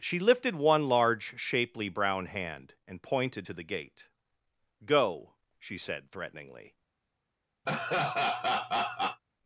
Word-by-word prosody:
She 175 - -1
lifted 245 +4 +4
one 155 -1 +4
large 115 -3 +3
shapely 120 -3 0
brown 95 -1 -1
hand 80 -8 -8
and 90 - -15
pointed 130 -7 -2
to 90 - -11
the 85 - -12
gate. 80 - -9 0.8
"Go!" - - +2 0.2
she - - -10
said 70 -1 -7
threateningly. - - -13
115 Hz, 100 wpm, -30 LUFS, 95-140 Hz, 0.8 s, lifted